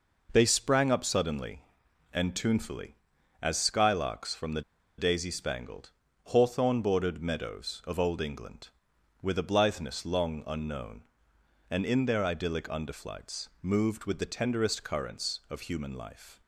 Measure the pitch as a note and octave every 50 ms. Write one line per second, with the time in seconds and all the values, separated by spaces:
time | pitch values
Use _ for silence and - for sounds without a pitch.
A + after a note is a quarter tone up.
0 | _ _ _ _ _ - - A#2 A#2+ A#2 - - - - C3+ C3 C#3 C3+ B2 A#2
1 | - - - G2 E2+ E2 D2+ C#2 B1+ A1+ - - - _ _ _ _ _ _ _
2 | _ _ - D#2 F2+ F2+ F2 - - A#2 A2+ A2 - - C2+ A1+ G1+ - - _
3 | _ _ _ _ _ _ _ _ - D#2+ E2 - - - - A2 G#2+ G#2+ G#2 F2
4 | D2 B1+ G#1+ G1+ - - - - - D#2 D#2 D#2 D2 _ _ _ _ _ _ -
5 | F2+ F2+ F2 E2+ E2+ F2+ E2+ - - D#2+ C2 B1 A#1+ G#1 G1+ G1+ - - _ _
6 | _ _ _ _ _ - - A#2+ A#2+ A#2+ - - B2+ B2+ B2+ A#2+ G#2 G#2 F#2+ F#2
7 | F2+ F2+ E2 D2 E2 E2+ D#2+ D2+ B1 A1+ G1+ G1+ - - - - - - F2+ E2+
8 | F2 F2 E2+ - D#2+ D2 C#2+ - A1+ G1+ - - - - _ _ _ _ _ _
9 | _ _ _ _ - F#2+ F2+ F#2 E2+ E2+ G2+ G#2 G#2+ G#2+ G2 - E2 C#2 C2+ -
10 | - E2 F2+ F2+ E2+ D#2+ D#2 D2+ - - D#2 D#2 D#2 D2+ D2+ C2+ A#1+ G#1+ A1 A1
11 | - _ _ _ _ _ _ _ _ _ _ _ _ _ F#2 F#2 F#2+ F2+ A#2+ C3
12 | C3 B2 A2+ G#2+ G2 F2+ F2 D#2 F2+ E2+ E2 D#2+ - - D#2 D#2+ D#2 D2 D#2 -
13 | - - G1+ G1+ - - - - - - _ _ - F2+ G2+ G#2 A2 A2 G#2+ A2
14 | - G2+ F#2+ D#2 F#2+ - - - B2 B2 A#2+ A2+ A2 G#2 - - - - D#2+ D2
15 | C2 A#1+ G#1 - - - - - _ _ C#2+ - - - F2 D#2 C#2+ C#2 C2 B1+
16 | A1+ G#1+ A#1+ - - - - _ _